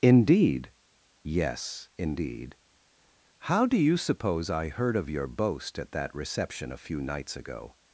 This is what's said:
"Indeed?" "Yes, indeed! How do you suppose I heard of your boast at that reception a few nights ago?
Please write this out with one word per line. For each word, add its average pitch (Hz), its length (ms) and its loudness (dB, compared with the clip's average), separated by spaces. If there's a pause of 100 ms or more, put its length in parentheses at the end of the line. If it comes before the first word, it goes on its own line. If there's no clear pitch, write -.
"Indeed?" 123 680 6 (500)
"Yes, 76 720 -4
indeed! 69 600 -6 (840)
How 214 300 2
do 240 100 2
you 165 200 4
suppose 90 520 0
I 80 200 -2
heard 120 260 -2
of 78 160 -2
your 69 160 -2
boast 76 500 -4
at - 140 -8
that 69 240 -4
reception 73 580 -6
a 65 60 -10
few 76 240 -6
nights 69 340 -8
ago? 58 400 -14 (180)